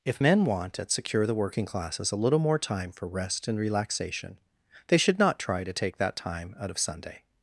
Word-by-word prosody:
If 130 0 -3
men 185 +9 +6
want 90 - -2
at - - -1
secure 110 -1 +1
the 115 - 0
working 105 +1 -2
classes 90 +1 -3
a - - -1
little 125 +8 +4
more 155 0 +3
time 95 -9 -4
for 90 - -9
rest 95 +4 -3
and 110 -2 -1
relaxation, 105 0 -3 0.5
they 170 - +7
should 195 +3 +4
not 200 -3 +4
try 95 -1 -2
to 95 - -7
take 95 -2 -3
that - - -1
time 85 +3 -8
out 100 -2 -6
of - - -7
Sunday. - - -3
105 Hz, 220 wpm, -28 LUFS, 95-125 Hz, 0.5 s, they